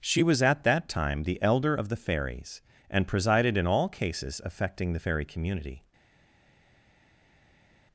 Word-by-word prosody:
She 165 - +4
was 160 -5 +4
at 145 +3 +4
that 165 +3 +3
time 75 -2 -2
the 90 +2 -3
Elder 130 +8 +3
of 115 -8 -3
the 115 - -3
Fairies, 70 - -5 0.3
and 95 -1 +1
presided 110 +3 +3
in 90 -3 +2
all 90 - +2
cases - - -5
affecting 95 -2 -4
the 80 - -4
Fairy 80 -5 -2
community. 80 -4 -7
95 Hz, 145 wpm, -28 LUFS, 80-120 Hz, 0.3 s, She